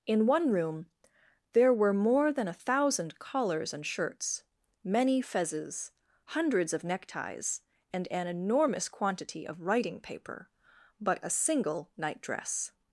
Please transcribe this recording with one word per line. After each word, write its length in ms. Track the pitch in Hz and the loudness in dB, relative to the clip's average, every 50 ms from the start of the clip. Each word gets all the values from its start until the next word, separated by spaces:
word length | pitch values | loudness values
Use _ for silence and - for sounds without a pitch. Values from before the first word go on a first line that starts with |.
| _ | _
In 200 | - 220 214 214 | 2 2 4 6
one 240 | 226 277 330 349 277 | 6 4 4 4 2
room 380 | 208 175 165 160 160 160 165 _ _ _ _ _ _ _ _ _ _ _ _ _ - | 2 2 0 -2 -4 -8 -10 _ _ _ _ _ _ _ _ _ _ _ _ _ 4
there 200 | 233 247 262 247 | 6 6 6 6
were 200 | 214 208 202 202 | 6 6 4 4
more 380 | 196 202 226 247 277 294 302 | 4 4 4 4 4 4 2
than 160 | 285 277 220 | 2 0 -2
a 60 | 175 175 | -4 -4
thousand 680 | - - - 254 277 285 285 269 - 170 156 - _ | -6 -2 0 2 4 4 2 2 0 -4 -6 -8 _
collars 540 | - - - 269 247 190 160 160 - - - | -14 -4 -2 0 0 2 0 -2 -2 -4 -8
and 120 | 147 151 | -8 -8
shirts, 580 | - - - 170 - - _ - - - - _ _ _ _ _ _ _ _ - | -6 -2 -2 -2 -2 -2 _ -4 -4 -4 -6 _ _ _ _ _ _ _ _ -4
many 380 | 180 196 233 262 262 262 262 | 0 2 2 4 4 2 2
fezzes, 720 | 240 - - 196 175 165 160 156 156 147 147 - - - _ _ _ _ _ _ _ | 0 -2 -2 -2 -2 -2 -4 -6 -8 -8 -10 -10 -12 -12 _ _ _ _ _ _ _
hundreds 480 | - - 302 330 311 254 185 170 170 | -6 -4 0 0 2 2 2 2 2
of 100 | - 151 | -2 -4
neckties, 800 | - 170 180 185 - - - 160 - 95 - - - - - - _ _ _ _ _ _ | -2 -4 -4 -4 -6 -10 -10 -8 -8 -8 -8 -8 -6 -6 -6 -6 _ _ _ _ _ _
and 160 | - 185 180 - | -6 -6 -6 -4
an 180 | - 180 175 | -4 -4 -4
enormous 600 | 175 175 175 180 202 233 285 311 285 208 180 - - | -4 -4 -4 -2 2 2 4 4 2 0 -2 -4 -8
quantity 580 | - - 214 196 190 - 151 - - 165 - | -4 -2 -2 -2 -2 -4 -10 -12 -12 -12 -10
of 140 | - 156 175 | -10 -12 -8
writing 400 | 165 180 214 247 214 175 - - | -2 0 0 0 0 -2 -6 -8
paper, 500 | - - - - _ - - - - _ _ _ _ _ - - - _ _ _ | -12 -12 -12 -12 _ -12 -14 -14 -14 _ _ _ _ _ -20 -20 -20 _ _ _
but 200 | 214 196 180 - | 0 0 0 0
a 80 | - 165 | -2 -4
single 600 | - - - - 320 277 202 151 151 151 151 _ _ | -2 0 0 2 2 2 0 0 -2 -4 -8 _ _
night 240 | - 160 151 - - | -6 -6 -6 -6 -6
dress. 520 | - - 117 - - - - - - - _ _ _ _ | -8 -6 -6 -6 -6 -6 -6 -6 -6 -8 _ _ _ _